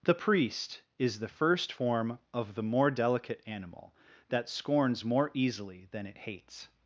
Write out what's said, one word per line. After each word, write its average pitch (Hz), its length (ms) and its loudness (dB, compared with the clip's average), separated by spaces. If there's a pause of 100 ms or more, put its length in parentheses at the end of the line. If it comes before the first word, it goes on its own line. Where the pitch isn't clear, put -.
The 175 120 6
priest - 640 0 (160)
is 117 220 0
the 110 80 -4
first 165 480 0
form 117 480 0 (120)
of 110 220 -4
the 113 80 -4
more 123 300 4
delicate 120 560 0
animal 98 460 -12 (360)
that 123 180 -2
scorns 135 560 0
more 127 300 2
easily 101 580 -4
than 104 140 -6
it 101 140 -14
hates. - 500 -14 (160)